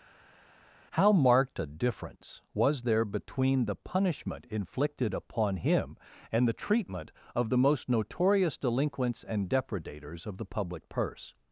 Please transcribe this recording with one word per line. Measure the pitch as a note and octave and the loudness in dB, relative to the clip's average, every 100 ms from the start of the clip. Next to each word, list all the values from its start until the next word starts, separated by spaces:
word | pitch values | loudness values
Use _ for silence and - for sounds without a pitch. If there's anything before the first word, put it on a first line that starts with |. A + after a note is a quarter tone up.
| - - - - - - - - - | -20 -20 -20 -20 -20 -20 -20 -20 -6
How | - G3+ | 2 4
marked | G3+ C3 B2 C3+ - | 6 6 6 4 -2
a | D#2 | -6
difference | D#2 B2 - D#2+ - - - _ | -2 -2 -2 -12 -12 -20 -20 _
was | G2+ B2 C#3+ | 0 0 0
there | A#2 A2 | 0 2
between | A2 G2+ - - C3 C3+ G#2 | 2 -4 -6 -2 2 2 0
the | F#2+ | -4
punishment | - F#3+ G3 D3+ G2 C#2+ - | -4 0 0 -2 -6 -8 -6
inflicted | G#2+ F#2 - C#3+ - A2 | -6 -4 -2 -4 0 -2
upon | F#2+ _ - G#2 F#2+ | -2 _ -2 0 0
him | A2 E3+ D2+ - - - - | 0 0 -2 -12 -20 -20 -4
and | A#2 B2 | 0 0
the | |
treatment | - - A3+ F#3+ F#2 D#2 _ - | 0 0 0 0 -8 -8 _ -6
of | A#2+ A2+ | -4 0
the | B2 | 2
most | C3+ D3 - | 4 2 0
notorious | A#2+ G#2+ - F#3 G3+ F3+ - | 0 -2 0 2 2 0 0
delinquents | C3 A#2+ D3 - B2 A#2 | -2 0 -2 0 -2 -2
and | - G#2+ F#2+ | -4 -4 0
depredators | C3 - F#2+ D2+ D2 D2 E2 G#2+ | -2 -2 -6 -6 -12 -10 -10 -10
of | F#2+ | -10
the | A2 | -6
public | - F#2 E2+ _ | -4 -4 -6 _
purse. | - F2+ - - _ _ | -4 -4 -6 -20 _ _